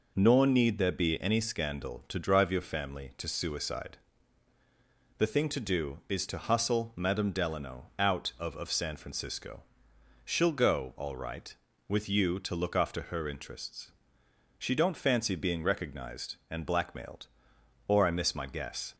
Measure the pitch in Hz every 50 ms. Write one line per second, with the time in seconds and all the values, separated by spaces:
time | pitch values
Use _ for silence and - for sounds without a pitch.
0 | _ _ _ 98 98 113 123 131 135 135 131 123 120 117 104 95 95 90 82 -
1 | 87 82 80 - - 98 107 113 110 - - - 78 73 73 71 67 65 60 58
2 | - _ - 90 80 95 98 98 98 85 92 90 - - - 78 71 69 69 69
3 | 67 64 - - - 85 - - - 80 73 71 - - - - - - - -
4 | _ _ _ _ _ _ _ _ _ _ _ _ _ _ _ _ _ _ _ _
5 | _ _ _ _ 107 - - 143 156 147 - 143 107 101 95 85 78 69 69 -
6 | _ - 101 90 - - - 82 - - 113 113 - - 120 117 113 113 - -
7 | 90 95 98 101 104 101 82 92 87 80 80 76 71 65 65 64 - - _ -
8 | 98 101 95 87 - - - - 85 82 - - 85 - - - 90 78 76 -
9 | - 76 - - - 69 - - - - 53 - - _ _ _ _ _ _ _
10 | - _ _ _ _ - - - 170 175 151 131 123 104 82 73 65 64 - -
11 | 73 71 67 64 64 60 60 - - - - _ _ _ _ _ _ - 101 104
12 | 104 - 101 104 95 87 87 98 - - 98 85 87 85 - 92 85 - - 85
13 | 76 - 87 85 78 73 71 65 - - 62 55 - - - - - - _ _
14 | _ _ _ _ _ _ _ _ _ _ _ _ - - 131 131 165 - 131 -
15 | - 139 123 117 110 - 95 80 78 90 85 82 80 92 95 - 87 73 69 69
16 | 64 58 58 62 - - - _ _ _ 82 82 80 - 87 87 87 - - 62
17 | 57 - - - - _ _ _ _ _ _ _ _ _ _ _ _ - 104 104
18 | 98 87 85 87 80 - - 71 67 67 67 78 67 58 - - - - -